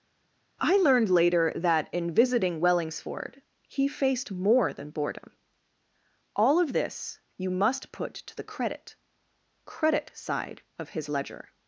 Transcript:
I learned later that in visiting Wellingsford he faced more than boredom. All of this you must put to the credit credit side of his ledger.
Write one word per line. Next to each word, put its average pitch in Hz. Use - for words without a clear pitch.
I 320
learned 262
later 170
that 165
in 170
visiting 175
Wellingsford 165
he 277
faced 269
more 185
than 147
boredom. 147
All 269
of 302
this -
you 185
must 190
put -
to -
the -
credit -
credit -
side -
of 156
his 151
ledger. 139